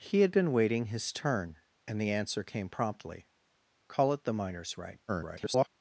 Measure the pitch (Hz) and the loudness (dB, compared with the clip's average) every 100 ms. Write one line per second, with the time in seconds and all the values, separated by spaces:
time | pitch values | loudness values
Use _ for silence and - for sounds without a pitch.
0 | - 202 190 196 175 123 110 117 113 113 | 2 4 6 6 4 4 4 2 -2 -4
1 | - - 147 117 85 82 _ _ - 107 | -6 -2 0 0 -2 -10 _ _ -8 -2
2 | 104 104 104 - 98 110 95 - 113 - | 0 0 -2 -4 -6 -6 -6 -2 -4 -4
3 | - 87 _ _ _ _ _ _ _ - | -14 -14 _ _ _ _ _ _ _ 2
4 | 139 143 - 110 95 87 85 - 90 - | 2 2 -2 -2 -2 -6 -10 -10 -12 -14
5 | - 92 82 85 - 127 139 _ | -4 -4 -4 -8 -2 0 0 _